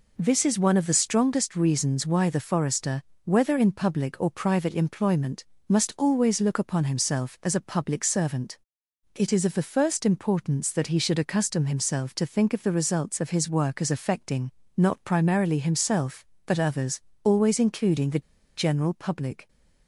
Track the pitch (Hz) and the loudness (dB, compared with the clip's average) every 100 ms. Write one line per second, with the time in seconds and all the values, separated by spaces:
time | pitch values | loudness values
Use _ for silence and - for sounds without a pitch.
0 | _ - 180 262 302 220 190 190 170 156 | _ -2 0 2 0 2 2 2 2 0
1 | - 220 262 262 - 175 165 147 139 135 | 2 2 2 0 -2 0 2 2 0 -2
2 | 151 175 180 147 - 170 147 - 143 135 | 0 0 2 0 -2 0 0 -2 -4 -6
3 | - - - 208 262 294 214 185 196 156 | -8 -14 0 2 2 4 2 2 -2 0
4 | 135 - 175 - 196 190 165 156 160 - | -4 -2 -4 -2 0 0 0 -2 -2 0
5 | 202 170 135 - - - - 202 - - | 0 0 -2 -6 -14 -20 0 0 0 0
6 | 285 262 240 208 208 - - 175 143 131 | 0 2 2 2 0 0 -2 0 0 -2
7 | - 135 127 - 185 170 - 175 - 147 | -2 -2 -4 -6 -4 -4 -2 -4 -2 -4
8 | - - 143 131 123 - _ _ _ _ | -2 0 -2 -2 -8 -12 _ _ _ _
9 | _ - 202 202 180 180 - 269 311 - | _ -4 0 2 2 -2 -2 0 0 0
10 | 220 180 - 185 - 139 - - 156 165 | 0 0 0 -2 0 -2 -2 -2 0 0
11 | - 165 156 208 202 175 143 139 - 139 | 0 -2 0 -2 -2 -2 -2 -2 -2 -4
12 | 131 - 165 - 214 233 202 170 160 170 | -6 -6 -4 0 0 0 -2 0 0 -2
13 | 147 - 156 170 160 160 143 - 156 143 | -4 -6 -2 -2 0 0 0 -2 -2 -2
14 | - 180 - 135 127 - - - 185 - | -2 -4 -2 -4 -4 -10 -8 0 2 0
15 | - 175 165 190 185 151 147 160 - 202 | -2 2 4 2 0 0 0 -2 0 0
16 | 131 - _ - - 170 160 139 131 - | -2 -6 _ -20 -4 0 0 -2 -4 -6
17 | - - 214 202 220 220 226 - 208 151 | -12 -2 2 4 2 2 0 2 0 2
18 | 139 151 _ _ _ - 165 147 156 175 | 0 -2 _ _ _ -2 0 2 0 -2
19 | - 180 135 - - _ _ _ | -6 -4 -6 -8 -18 _ _ _